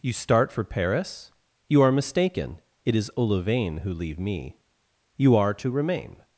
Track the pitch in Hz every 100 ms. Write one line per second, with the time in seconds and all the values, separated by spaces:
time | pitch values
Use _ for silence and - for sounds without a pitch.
0 | 131 - - 117 131 - 104 110 87 123
1 | 190 - - _ _ _ _ 147 131 135
2 | 135 - 185 - 65 71 _ _ - 110
3 | 107 - 113 98 90 123 98 78 92 82
4 | 85 76 98 90 65 - _ _ _ _
5 | _ - 135 113 101 101 131 135 156 180
6 | - - _